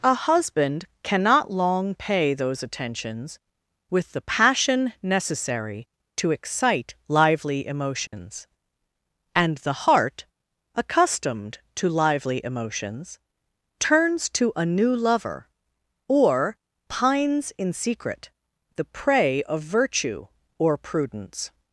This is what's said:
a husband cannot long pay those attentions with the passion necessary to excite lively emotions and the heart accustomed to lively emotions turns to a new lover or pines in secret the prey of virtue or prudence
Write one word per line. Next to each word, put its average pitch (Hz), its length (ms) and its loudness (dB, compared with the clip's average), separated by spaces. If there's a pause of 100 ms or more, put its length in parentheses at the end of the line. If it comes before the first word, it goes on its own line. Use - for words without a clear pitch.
a 254 120 6
husband 165 680 2 (180)
cannot 208 480 2
long 185 420 0
pay 170 400 0
those 131 300 -2
attentions 117 760 -8 (540)
with 180 220 -2
the - 80 -4
passion 262 720 2 (100)
necessary 120 840 -4 (300)
to 170 140 0
excite 170 640 -2 (120)
lively 151 600 2
emotions 135 800 -8 (880)
and 165 240 2
the - 260 -4
heart 156 400 4 (480)
accustomed 131 840 -2 (160)
to - 120 -2
lively 147 560 0
emotions 117 760 -8 (600)
turns 330 500 2
to 240 260 0
a 170 100 0
new 196 300 2
lover 226 540 -2 (580)
or 196 500 2 (300)
pines 285 720 0
in 185 120 0
secret - 600 -6 (460)
the 160 80 -4
prey 151 580 2
of 156 200 -4
virtue 156 680 -2 (300)
or 160 180 2
prudence - 720 -6 (220)